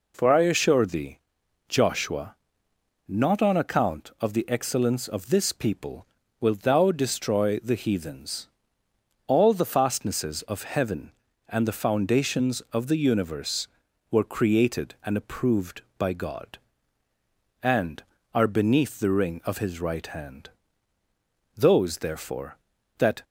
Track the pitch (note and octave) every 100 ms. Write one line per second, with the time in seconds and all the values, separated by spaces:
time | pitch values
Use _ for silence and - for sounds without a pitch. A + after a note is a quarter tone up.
0 | _ - B2 D3 E3+ D#3+ - C3+ G#2 E2
1 | C#2+ - _ _ _ _ _ - G2+ -
2 | - D2 D2 _ _ _ _ _ _ _
3 | - G2 C#3+ G3+ G#3 F#3 - D3+ G#2+ D#2
4 | - _ A2+ A2 - B2 - C3 A#2+ B2
5 | - G2+ - F#3+ - - A2+ F#2+ D2 B1+
6 | - _ _ _ A2 G#2 B2+ C#3+ F#3+ D#3+
7 | B2+ - - G#2 G#2 G#2 A2+ A#2 - F#2+
8 | D#2 C2+ - - - _ _ _ _ _
9 | _ _ - C3+ G#3+ G3 D#3 C#3 C3 -
10 | G#2+ - D#2 D#2 - G#2 - D3 A#2+ D#2+
11 | - _ _ _ - A2+ A2 - A#2+ G#2+
12 | G2 B2 C#3 C3 B2+ A#2+ - A#2 B2+ D#3+
13 | C#3 A2 E2 D2+ - - - _ _ _
14 | _ A2+ G#2 - A2+ G#2+ A#2+ - C#2+ -
15 | - G#2 - - B2+ A2 F2 - _ _
16 | G2 F2+ D#2+ B1+ G1+ - _ _ _ _
17 | _ _ _ _ _ _ B2+ B2 E2+ D2+
18 | _ _ _ A#2 A2+ G#2 G#2 C#3 C#3 -
19 | G#2 G2 F2+ E2+ - F#2+ G2+ E2 E2+ E2
20 | - E2 C#2+ C2+ - _ _ _ _ _
21 | _ _ _ _ _ - D3 F3+ F2+ E2
22 | E2+ D#2 - B1+ C#2 - _ _ _ _
23 | A2+ - -